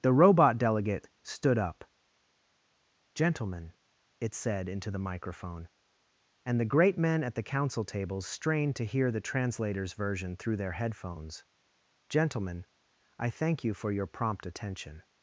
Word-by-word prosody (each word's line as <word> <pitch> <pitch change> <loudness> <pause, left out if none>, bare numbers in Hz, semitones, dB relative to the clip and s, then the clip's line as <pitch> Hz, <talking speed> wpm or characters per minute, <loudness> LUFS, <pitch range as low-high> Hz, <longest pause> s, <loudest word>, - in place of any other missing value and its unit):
The 130 0 +6
robot 170 - +9
delegate 110 -4 +1
stood - - +1
up. - - -4 1.3
"Gentlemen," 95 - -1 0.5
it 115 -1 -4
said 100 -5 -3
into 95 +3 -6
the 95 -1 -4
microphone, 90 -2 -9 0.8
and 120 -1 +1
the 115 +1 -1
great 180 +6 +7
men 160 -2 +2
at 125 - -5
the 115 - -3
council 135 -1 -1
tables 95 -2 -5
strained 150 0 0
to 120 - -2
hear 130 +3 +1
the 110 -3 -4
translator's 110 -8 -2
version 95 -3 -4
through 110 +2 -2
their 95 -3 -5
headphones, 90 -9 -7 0.7
"Gentlemen, 110 - 0 0.5
I 120 - -1
thank 160 +2 -1
you 110 -3 0
for 105 +1 -4
your 100 -1 -2
prompt 110 -5 -4
attention. 90 -5 -9
110 Hz, 140 wpm, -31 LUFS, 95-130 Hz, 1.3 s, robot